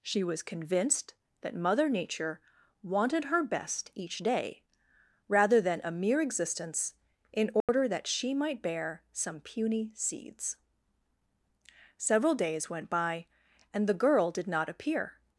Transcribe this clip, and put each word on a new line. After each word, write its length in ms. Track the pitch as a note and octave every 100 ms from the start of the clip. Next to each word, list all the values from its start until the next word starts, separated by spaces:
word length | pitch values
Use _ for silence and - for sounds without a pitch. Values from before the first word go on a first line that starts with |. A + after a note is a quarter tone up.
She 220 | - G#3
was 200 | F3 D#3+
convinced 680 | - E3+ D#3 F3+ A#3+ - - _ _ _
that 140 | -
Mother 340 | F3 F3 A3 D4+
Nature 520 | G#3+ - - D#3+ D#3 _ _ _ _
wanted 420 | F#3 F#3+ A#3+ D#4+
her 180 | C#4 E4+
best 480 | C#4+ D3+ - - -
each 240 | - F3 -
day 440 | F#3 A#3 G2 - _ _ _ _ _ _ _
rather 340 | G3+ G#3 A#3
than 180 | F3+ E3+
a 80 | E3+
mere 280 | E3+ G3 C#4+
existence 720 | D4 - E3+ - E3 - - _ _ _ _
in 180 | - G#3+
order 340 | A#3+ - B3 B3+
that 200 | F#3 -
she 260 | - B3
might 280 | C#4 D4+ C4+
bear 420 | E3+ E3 D#3+ D#3+ _
some 280 | - F3+ D#3
puny 520 | - - A3 A3 A3
seeds. 600 | - - - - - - - _ _ _ _ _ _ _ _ _ _ - - - _
"Several 360 | - A3 D4+
days 360 | C#4 E3 D#3+ -
went 200 | E3 -
by 380 | F3 E3+ E3 - _ _ _ _
and 160 | G#3 G#3
the 60 |
girl 380 | F3 B3+ C4+ E3
did 160 | - F3
not 200 | E3 D#3+
appear. 520 | - C#4+ D#4+ - - _